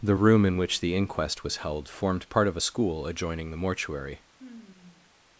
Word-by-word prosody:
The 105 -1 +4
room 105 +1 +7
in 90 -1 +2
which 90 -1 +1
the 90 +1 -1
inquest 100 0 -2
was - - -2
held 75 -3 -7
formed 95 -3 -3
part 105 -2 +4
of 90 - -2
a 85 - -3
school 90 -11 0
adjoining 85 -1 -5
the 80 - -10
mortuary. 80 -6 -5
90 Hz, 180 wpm, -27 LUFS, 80-100 Hz, -, room